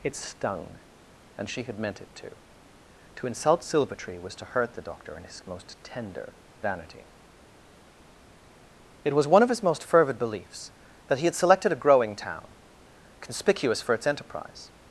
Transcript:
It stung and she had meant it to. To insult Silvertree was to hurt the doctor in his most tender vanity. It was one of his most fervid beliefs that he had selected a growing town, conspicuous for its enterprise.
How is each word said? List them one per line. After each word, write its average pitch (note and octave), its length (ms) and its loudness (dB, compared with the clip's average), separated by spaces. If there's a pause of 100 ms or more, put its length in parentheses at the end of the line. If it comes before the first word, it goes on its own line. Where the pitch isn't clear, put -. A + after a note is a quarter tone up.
It C#3 120 -4
stung F2+ 600 -8 (600)
and G#2 120 -6
she B2+ 140 -8
had A2+ 160 -10
meant G#2 220 -6
it - 140 -20
to. - 140 -14 (880)
To C3 100 -6
insult D3+ 340 2
Silvertree G2+ 600 -2
was F#2 140 -12
to G2+ 100 -14
hurt A#2+ 280 -2
the - 80 -12
doctor E2 360 -12
in E2+ 60 -16
his - 220 -18
most F#2 380 -14
tender G2 520 -12 (260)
vanity. F2+ 440 -6 (2000)
It C#3+ 120 0
was C#3+ 120 4
one F#3+ 160 8
of B3 60 4
his A#3+ 140 -2
most E3 200 0
fervid C#3 340 4
beliefs A2 540 -8 (360)
that C3+ 120 0
he D#3 60 -2
had E3+ 100 2
selected F#3 360 6
a C3+ 100 -2
growing B2 340 6
town, E2+ 320 -10 (760)
conspicuous - 600 0
for - 120 0
its A2 140 0
enterprise. - 640 -8 (180)